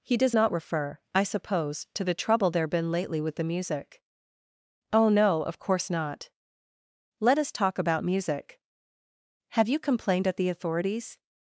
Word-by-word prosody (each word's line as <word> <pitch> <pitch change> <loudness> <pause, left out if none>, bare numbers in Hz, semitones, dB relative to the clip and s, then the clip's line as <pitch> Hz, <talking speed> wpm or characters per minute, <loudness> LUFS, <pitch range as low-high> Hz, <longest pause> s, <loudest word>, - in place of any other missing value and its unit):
'He 245 - +1
does 255 -1 +3
not 220 -1 +4
refer, 155 -3 -3
I 190 +1 +4
suppose, 175 -7 -3
to 195 - -2
the 180 -1 +1
trouble 215 -1 +2
there 165 -2 +1
been 165 +1 -1
lately 170 -2 -2
with 155 -1 -4
the 165 - -2
music?' 185 - -5 0.9
'Oh 220 0 +6
no, 205 -6 +4
of 165 - -6
course 190 -1 -1
not. 165 - -4 0.9
Let 255 +6 +5
us 300 - 0
talk 190 -3 0
about 165 -2 +1
music.' 185 - -2 0.9
'Have 225 -1 +2
you 290 +4 +2
complained 215 -10 0
at 185 - +1
the 185 -1 +1
authorities?' 180 +6 -3
185 Hz, 165 wpm, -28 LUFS, 165-220 Hz, 0.9 s, Oh